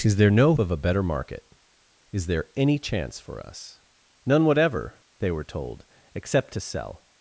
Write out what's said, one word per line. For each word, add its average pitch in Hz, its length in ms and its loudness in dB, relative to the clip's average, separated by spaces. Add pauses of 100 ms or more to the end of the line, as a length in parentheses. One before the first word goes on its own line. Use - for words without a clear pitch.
Is 104 120 2
there 104 160 6
no 135 260 6
of 98 140 0
a 85 60 0
better 90 260 0
market? 76 480 -6 (600)
Is 95 140 -4
there 82 320 -2
any 143 220 2
chance 85 400 -6
for 60 260 -14
us? - 380 -20 (420)
None 151 200 4
whatever, 147 500 0 (240)
they 95 120 0
were 78 120 -4
told, 62 420 -10 (300)
except - 400 -2
to 101 60 -6
sell. - 460 -12 (140)